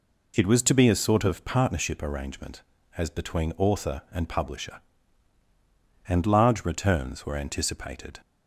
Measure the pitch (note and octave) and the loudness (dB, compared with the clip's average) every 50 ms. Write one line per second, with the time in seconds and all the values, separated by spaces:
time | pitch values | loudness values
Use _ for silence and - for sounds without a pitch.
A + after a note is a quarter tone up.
0 | _ _ _ _ _ _ - - G2 F#2 A#2+ A#2+ - - C#3+ C3 B2+ A#2+ G2+ - | _ _ _ _ _ _ 0 0 4 4 4 4 4 4 4 6 6 6 6 4
1 | - - A2 G#2 - G2 E2+ - _ - - B2+ C3 G#2+ - D2+ - - E2 - | 2 2 2 4 4 0 -2 -2 _ -2 0 0 0 0 0 -4 -4 -4 -6 -6
2 | D#2+ D2 C#2+ C#2 C2+ C#2 C2 - - C2 - - _ _ _ _ _ _ _ - | -6 -6 -6 -6 -8 -10 -10 -12 -14 -16 -16 -18 _ _ _ _ _ _ _ -4
3 | E2+ D#2+ _ F2 E2 - - E2+ D#2+ D#2+ - - G2 G2+ G#2 - - E2 C#2 C#2+ | -4 -4 _ -8 -10 -4 -2 -2 -2 -2 0 0 2 2 2 0 -2 -6 -6 -6
4 | _ _ - F2 E2 - - E2+ D2+ B1+ C2+ - - - - - _ _ _ _ | _ _ -6 -6 -6 -2 -2 -4 -4 -4 -8 -12 -12 -14 -14 -20 _ _ _ _
5 | _ _ _ _ _ _ _ _ _ _ _ _ _ _ _ _ _ _ _ _ | _ _ _ _ _ _ _ _ _ _ _ _ _ _ _ _ _ _ _ _
6 | _ - F2+ F2 E2+ G#2 G#2 G#2+ A2+ B2 A#2 - - F2 D#2 - - G2+ F#2 D2 | _ -2 0 0 2 4 4 6 6 4 2 0 -4 -6 -6 0 2 2 2 2
7 | B1+ B1+ C2 - - C#2+ D2 C#2+ C#2+ C#2+ - - - - - - - - B1+ - | 0 -6 -10 -10 -8 -8 -6 -6 -6 -6 -4 -4 -4 -4 -6 -8 -10 -12 -12 -12
8 | - - - - _ _ _ _ _ | -14 -16 -16 -18 _ _ _ _ _